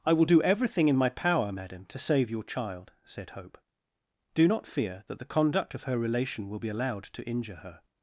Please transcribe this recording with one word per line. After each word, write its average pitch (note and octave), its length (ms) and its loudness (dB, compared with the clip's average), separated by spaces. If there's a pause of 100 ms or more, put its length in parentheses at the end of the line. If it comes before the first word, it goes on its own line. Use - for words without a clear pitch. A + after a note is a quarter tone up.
"I E3 100 4
will D#3+ 120 6
do E3 160 8
everything G3 460 2
in C#3+ 80 6
my C3 140 4
power, C#3+ 420 0
madam, F#2+ 340 -8
to - 140 -12
save C3+ 320 2
your A2 120 -4
child," F#2+ 480 -8 (140)
said - 260 -12
Hope. F2+ 280 -14 (760)
"Do D#3+ 140 4
not G#3 220 0
fear G2 420 -4
that G#2 100 -8
the - 60 -12
conduct D#3 500 0
of B2+ 100 -12
her B2+ 140 -2
relation A#2 500 -4
will G2+ 120 -8
be A2 80 -6
allowed G#2+ 360 -4
to - 220 -14
injure A2+ 300 -6
her." E2+ 240 -18 (220)